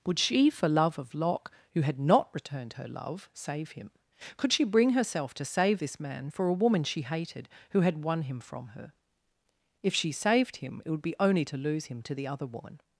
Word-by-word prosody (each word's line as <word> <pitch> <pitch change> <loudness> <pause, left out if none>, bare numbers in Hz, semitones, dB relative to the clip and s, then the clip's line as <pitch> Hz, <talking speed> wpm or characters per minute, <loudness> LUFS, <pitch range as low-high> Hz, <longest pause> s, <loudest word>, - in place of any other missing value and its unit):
Would 180 -2 0
she, 280 +3 +6
for 190 - 0
love 155 +1 +3
of 135 -5 -10
Locke, 165 +4 -2 0.2
who 165 - +1
had 145 -2 -2
not 155 +8 +5
returned 135 -6 -9
her - - -11
love, 175 +5 -10
save 150 +1 -7
him? - - -15 0.5
Could 280 - 0
she 300 - +6
bring 225 +1 +5
herself 210 - 0
to 145 - -7
save 190 +7 +2
this 145 -4 -7
man 140 -1 -8
for 180 +5 -2
a 180 - +3
woman 205 -4 +3
she 155 +3 -2
hated, 160 +5 -7 0.2
who 195 - +4
had 165 -4 +1
won 165 0 -1
him 130 -4 -7
from 125 +2 -13
her? 105 - -16 0.9
If 195 -2 0
she 165 -4 +2
saved 230 - +3
him 130 - -11
it - - -8
would 155 -1 -3
be 165 0 -4
only 195 -5 +4
to 140 - -8
lose 150 +2 -3
him 125 -4 -11
to 145 - -7
the 140 0 -6
other 140 +1 -6
woman. 115 -3 -14
155 Hz, 220 wpm, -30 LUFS, 140-185 Hz, 0.9 s, she